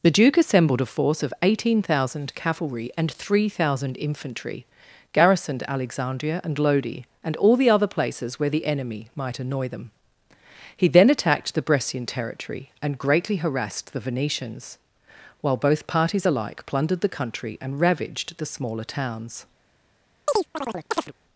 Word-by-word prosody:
The 170 Hz, -, +8 dB
duke 235 Hz, -, +7 dB
assembled 170 Hz, -, +5 dB
a 130 Hz, -, -1 dB
force 150 Hz, +7 st, 0 dB
of 150 Hz, -4 st, -3 dB
eighteen 220 Hz, +3 st, +3 dB
thousand 140 Hz, -3 st, -1 dB
cavalry 150 Hz, -8 st, -4 dB
and 165 Hz, -1 st, 0 dB
three 205 Hz, +1 st, +1 dB
thousand 140 Hz, -8 st, -1 dB
infantry, 145 Hz, -4 st, -7 dB, 0.5 s
garrisoned 175 Hz, -7 st, +5 dB
Alexandria 135 Hz, +4 st, -4 dB
and 150 Hz, -3 st, -4 dB
Lodi, 145 Hz, -4 st, +1 dB, 0.2 s
and 160 Hz, -1 st, -4 dB
all 220 Hz, +4 st, +7 dB
the 255 Hz, -1 st, +5 dB
other 210 Hz, -2 st, +6 dB
places 125 Hz, -10 st, -4 dB
where 145 Hz, -1 st, +1 dB
the 155 Hz, +2 st, -2 dB
enemy 120 Hz, -7 st, -4 dB
might 130 Hz, -3 st, -6 dB
annoy 130 Hz, 0 st, -3 dB
them. 120 Hz, -2 st, -12 dB, 0.8 s
He 180 Hz, -, +4 dB
then 180 Hz, +9 st, +9 dB
attacked 165 Hz, -, +1 dB
the 160 Hz, -, 0 dB
Brescian 130 Hz, -5 st, 0 dB
territory, 125 Hz, +2 st, -7 dB
and 145 Hz, -1 st, -3 dB
greatly 160 Hz, +10 st, +2 dB
harassed 135 Hz, -, -4 dB
the -, -, -4 dB
Venetians; 125 Hz, -, -5 dB, 0.6 s
while 135 Hz, -3 st, +1 dB
both 150 Hz, +3 st, +2 dB
parties 165 Hz, +4 st, +1 dB
alike 130 Hz, -, -1 dB
plundered 155 Hz, +6 st, -1 dB
the 205 Hz, -, +2 dB
country 115 Hz, -6 st, -6 dB
and 135 Hz, +2 st, -7 dB
ravaged 175 Hz, 0 st, 0 dB
the 155 Hz, -, -5 dB
smaller 115 Hz, -6 st, -6 dB
towns. 115 Hz, -4 st, -7 dB
145 Hz, 145 wpm, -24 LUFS, 130-170 Hz, 0.8 s, then